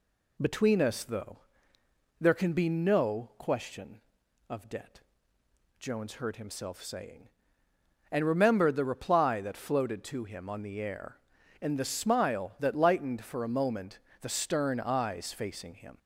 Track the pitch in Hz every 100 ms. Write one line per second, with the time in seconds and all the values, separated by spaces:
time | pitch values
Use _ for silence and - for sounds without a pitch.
0 | _ _ _ _ 151 - 214 208 131 -
1 | - 107 - 95 _ _ _ _ _ _
2 | _ _ 160 165 185 165 170 165 175 202
3 | 117 107 120 _ - 139 - - 95 107
4 | _ _ _ _ _ 120 107 113 - -
5 | _ _ _ _ _ _ _ _ 135 110
6 | 107 - 117 107 104 - 98 90 - 95
7 | 101 - - _ _ _ _ _ _ _
8 | _ 147 156 165 214 220 160 135 131 127
9 | - 170 147 110 101 - - 143 127 107
10 | - 131 104 98 95 104 104 101 104 95
11 | - - _ _ _ _ 160 143 131 -
12 | 220 247 175 107 92 - 139 151 165 185
13 | 139 117 - 131 117 127 135 107 95 -
14 | _ _ 123 - - 156 143 123 110 131
15 | 113 90 - - 104 - 87 85 78 64